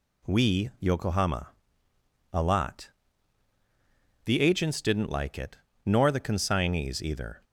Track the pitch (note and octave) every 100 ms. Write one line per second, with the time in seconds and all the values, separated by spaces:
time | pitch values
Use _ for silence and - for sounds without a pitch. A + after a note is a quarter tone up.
0 | _ _ - G2+ B2 F#2 A#2 - F2+ F2
1 | F2+ F2+ F#2 B1 - _ _ _ _ _
2 | _ _ _ F2 E2 G2 C2+ - - _
3 | _ _ _ _ _ _ _ _ _ _
4 | _ _ - C3 D3+ F#3 D#3+ - - G#2
5 | G#2 C#2+ C#2+ - C2+ - _ _ - G#2+
6 | C#3+ C3+ - G2+ - G2 F2 F2 C2+ C2+
7 | D#2+ D2+ A#1 A1+ _